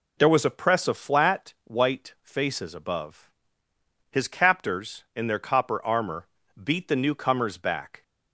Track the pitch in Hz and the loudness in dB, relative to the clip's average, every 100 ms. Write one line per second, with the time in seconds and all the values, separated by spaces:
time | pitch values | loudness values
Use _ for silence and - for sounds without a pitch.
0 | _ _ 147 160 135 - - 180 - 117 | _ _ 4 6 2 -2 0 2 0 -4
1 | - 143 160 190 - _ _ 113 131 131 | 0 2 4 0 -8 _ _ 0 0 0
2 | - _ _ 139 143 - 87 85 85 85 | -12 _ _ -4 -4 -4 -10 -10 -6 -6
3 | 76 - _ _ _ _ _ _ _ _ | -6 -18 _ _ _ _ _ _ _ _
4 | _ 135 127 - 180 185 110 92 110 - | _ -4 -4 2 2 4 -2 -6 -8 -18
5 | _ 117 113 107 - 131 - 110 110 117 | _ -6 -4 -4 0 0 0 -4 -2 -2
6 | 104 82 - _ _ - 101 175 - 135 | -2 -8 -12 _ _ -12 -4 -4 -2 -2
7 | 139 147 - 127 113 90 92 80 73 - | -2 -2 -2 0 -2 -4 -4 -4 -8 -20
8 | _ _ _ | _ _ _